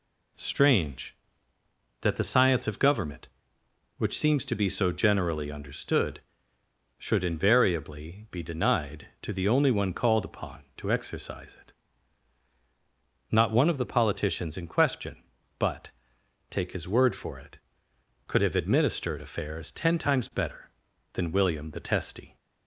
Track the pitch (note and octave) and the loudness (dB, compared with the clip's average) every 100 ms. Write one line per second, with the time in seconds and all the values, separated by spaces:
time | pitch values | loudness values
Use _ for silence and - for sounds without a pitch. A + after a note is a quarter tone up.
0 | _ _ _ - - - C#3+ A2 D2+ C2+ | _ _ _ -10 -8 4 6 6 2 -6
1 | - _ _ _ _ _ _ _ _ _ | -14 _ _ _ _ _ _ _ _ _
2 | G#2+ - G#2 B2+ C3 C3 - G2 C#3 C3 | -2 0 2 4 4 4 0 2 2 2
3 | D#2 - - _ _ _ _ _ _ _ | -4 -8 -16 _ _ _ _ _ _ _
4 | A2 - D3+ D3 - G2+ G2 - F#2 D#2 | -2 0 2 2 0 0 0 2 0 4
5 | G#2+ G2+ F2 D#2 D2 D2 C#2+ C2+ - D#3 | 2 4 2 -2 -4 -6 -10 -12 -2 0
6 | E2 D2 _ _ _ _ _ _ _ _ | 0 -6 _ _ _ _ _ _ _ _
7 | - G#2 F2 D#2+ G2 B2 G#2+ E2+ D2+ D2+ | 0 0 2 2 4 6 4 0 -4 -10
8 | D#2 F#2+ G#2+ F2 D#2 D#2+ G#2+ G2+ C#2+ D2 | -10 -12 -10 -8 -6 0 2 2 -2 -12
9 | - _ - F#2+ F#2+ B2+ C#3+ G#2 F#2+ F2 | -16 _ -6 -2 2 4 4 2 0 0
10 | A#2+ A2+ F#2 - D2 - - - G2 A#2 | 2 2 0 -10 -10 -12 -18 -8 -2 -2
11 | - D#2+ - C2 C#2 - - _ _ _ | -2 -10 -8 -12 -14 -20 -20 _ _ _
12 | _ _ _ _ _ _ _ _ _ _ | _ _ _ _ _ _ _ _ _ _
13 | _ _ _ A2 A2 G#2+ D#3 C#3+ B2 B2 | _ _ _ 2 4 4 2 0 0 2
14 | A2 G2 G2+ - E2 E2 E2+ - D#3 - | 2 2 -2 -2 -6 -6 -4 0 0 0
15 | D#2 D2 _ _ _ _ G2 C#2+ - _ | -10 -12 _ _ _ _ -2 -2 -16 _
16 | _ _ _ _ _ - F2 F2 E2 A2 | _ _ _ _ _ -4 -2 -6 0 2
17 | B2+ - E2 C#2+ D#2 - _ _ _ _ | 2 0 -8 -10 -16 -20 _ _ _ _
18 | _ _ - A#2 G2 F2+ E2+ C#3 D3 - | _ _ -2 2 2 2 2 2 2 -2
19 | - D2 D2 - D2+ D#2+ D#2 - E3 E3 | -4 -6 -6 -8 -6 -6 -8 -2 0 0
20 | D3 C3+ A#2 - D#2+ - - _ _ _ | 2 0 0 -2 -2 -4 -20 _ _ _
21 | _ - E2+ F#2 F#2+ D#2 D#2 - - G2 | _ -4 0 2 2 0 -6 -8 -2 -2
22 | - - F2 _ _ _ | -2 -10 -16 _ _ _